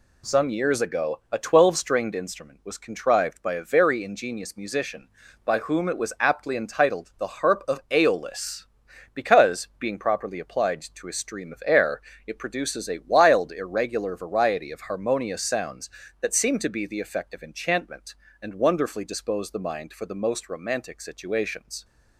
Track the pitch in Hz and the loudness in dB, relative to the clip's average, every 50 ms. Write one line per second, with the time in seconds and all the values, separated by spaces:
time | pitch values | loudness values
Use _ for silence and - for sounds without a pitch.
0 | _ _ _ _ - - - 139 143 139 110 107 127 143 139 117 117 90 90 85 | _ _ _ _ -8 2 2 2 2 2 0 0 2 2 2 2 0 -2 0 -2
1 | 80 78 76 - _ _ - 110 - - - 160 175 185 170 - - - 135 123 | -2 -2 -4 -6 _ _ -6 -6 -2 6 8 8 8 8 6 0 -2 0 0 0
2 | 117 110 104 92 90 90 - - 78 71 69 _ _ 101 - - - - 110 - | 0 -2 -4 -6 -8 -8 -12 -14 -16 -20 -20 _ _ -14 -14 -14 -14 -14 -14 -2
3 | - 131 120 104 92 82 - _ - - 87 85 85 - - 160 180 165 131 117 | 2 4 4 4 4 0 -4 _ -6 -4 -4 -4 -4 2 4 6 6 6 4 0
4 | 98 98 101 95 123 123 120 107 92 - - 101 101 98 120 143 131 - - 76 | -4 -6 -8 -8 -8 -8 -8 -8 -10 -12 -12 -12 -10 -4 -4 -4 -4 -4 -10 -14
5 | 65 _ _ _ - - - _ _ 117 113 113 113 - 151 165 175 180 160 95 | -18 _ _ _ -20 -20 -20 _ _ 0 0 0 0 0 0 0 0 -2 -2 -2
6 | 113 - - _ 117 139 143 - - 139 131 117 113 107 - - 147 135 107 87 | -4 -6 0 _ 2 2 2 0 -2 -4 -4 -4 -4 -6 2 4 4 4 4 -4
7 | 85 _ _ _ 101 95 - - - 160 196 196 - - 139 143 _ _ 131 156 | -8 _ _ _ -8 -8 -6 0 2 2 2 2 0 -4 -4 -4 _ _ 2 4
8 | 165 131 98 82 73 - - - - - - - - _ _ _ _ _ - - | 4 4 2 0 -4 -10 -10 -10 -10 -10 -10 -12 -16 _ _ _ _ _ -20 -20
9 | - _ _ 135 127 - 226 233 123 95 90 - - _ _ _ 120 113 101 104 | -20 _ _ -12 4 6 8 8 8 6 4 -2 -8 _ _ _ -6 -6 -6 -2
10 | - 113 107 104 - 98 95 87 80 - - 127 110 95 90 80 - - _ - | 0 0 0 0 -2 -8 -10 -10 -12 -6 -2 0 0 0 -2 -4 -10 -18 _ -14
11 | - 87 82 - - - 113 101 90 82 80 - - - 156 143 90 73 71 - | -12 -10 -10 -10 -10 -10 -10 -12 -12 -12 -14 -8 0 4 4 6 4 4 -2 -6
12 | _ - - - _ - 110 - - 113 107 131 139 135 - 117 104 101 90 78 | _ -20 -20 -18 _ -12 -12 -10 -10 -8 -6 -6 -6 -6 -6 -8 -6 -6 -6 -8
13 | - 85 110 147 170 170 135 101 90 78 82 90 95 90 90 107 123 123 120 113 | -2 4 6 8 8 8 8 6 2 -2 -8 -12 -10 -4 -2 -2 -2 0 -2 -4
14 | 101 95 90 87 92 85 95 110 120 117 101 90 80 69 76 - - - 101 92 | -4 -4 -6 -8 -8 -2 0 2 2 2 2 0 -4 -8 -12 -14 -8 -8 -8 -6
15 | 98 117 131 135 127 104 92 82 - - 123 110 92 76 65 64 - - - - | -2 -2 0 0 -2 -4 -6 -6 -4 -2 -2 -2 -4 -6 -10 -14 -16 -18 -18 -20
16 | - - _ _ - - - - - 247 285 220 - 143 104 113 104 101 104 104 | -20 -20 _ _ -4 -2 0 0 0 2 0 0 -2 -4 -4 -4 -6 -6 -6 -8
17 | 98 - - 101 90 _ - - 80 80 - - - - 175 175 - - 76 64 | -8 -6 -6 -8 -8 _ -14 -16 -16 -16 -14 -8 -2 0 -2 -2 -2 -6 -18 -18
18 | _ - - _ _ - _ _ - 107 98 95 120 156 175 156 143 - - 107 | _ -20 -20 _ _ -20 _ _ -14 -14 -2 2 2 2 4 2 0 -2 -2 -8
19 | 95 - 101 - - - 107 104 98 - - 104 92 85 78 78 78 80 - - | -8 -8 -10 -6 -4 -2 -2 -2 -4 -6 -8 -6 -6 -6 -6 -6 -10 -14 -10 -12
20 | 110 90 98 98 104 113 120 - - - 90 80 87 113 127 127 - - 80 _ | -10 -8 -6 -2 -2 -2 -2 -2 -6 -10 -12 -10 -6 -6 -6 -6 -6 -12 -18 _
21 | - - 80 - - 92 104 113 107 - - - _ _ - - - _ _ _ | -16 -16 -14 -12 -6 -2 -2 -2 -2 -2 -6 -12 _ _ -14 -14 -14 _ _ _
22 | _ _ _ | _ _ _